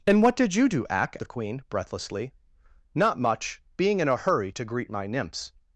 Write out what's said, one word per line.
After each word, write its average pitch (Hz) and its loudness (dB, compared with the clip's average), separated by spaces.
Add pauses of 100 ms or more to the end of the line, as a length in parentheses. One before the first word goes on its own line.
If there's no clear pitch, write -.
"And 208 6
what 240 6
did 220 2
you 247 4
do, 156 0
Ak?" 98 -2
the - -6
Queen, 117 -8
breathlessly. 101 -6 (600)
"Not 202 2
much, 113 -2 (160)
being 196 2
in 151 2
a 123 2
hurry 113 0
to 123 -8
greet 117 -6
my 101 -6
nymphs. 107 -6 (240)